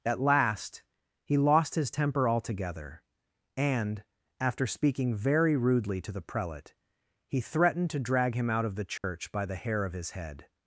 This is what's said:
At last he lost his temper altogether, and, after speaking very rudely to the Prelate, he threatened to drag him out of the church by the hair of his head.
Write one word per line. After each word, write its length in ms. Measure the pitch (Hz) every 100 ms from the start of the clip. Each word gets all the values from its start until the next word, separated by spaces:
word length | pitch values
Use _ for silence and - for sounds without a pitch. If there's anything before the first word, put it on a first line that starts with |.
At 160 | 117 117
last 640 | 139 143 120 107 - - _ _ _ _
he 120 | _ 143
lost 380 | 143 151 151
his 160 | 165 139
temper 400 | - 147 135 127
altogether, 760 | 117 - 95 92 85 73 78 _ _ _ _ _ -
and, 460 | 143 127 104 104 - _ _ _
after 260 | 131 - 127
speaking 480 | - 147 139 127
very 440 | 107 120 151 165 143
rudely 420 | 120 127 101 95
to 120 | -
the 80 | 95
Prelate, 520 | - 117 90 76 - _ _ _ _ _ _
he 140 | 135
threatened 480 | - 156 175 165 175
to 100 | 143
drag 340 | 120 127 127
him 160 | 120 117
out 140 | 113
of 120 | 113 98
the 100 | 101
church 440 | - 95 87 -
by 160 | 104 98
the 100 | 92
hair 280 | 117 107
of 80 | 95
his 200 | 90 85
head. 360 | 95 80 73 - _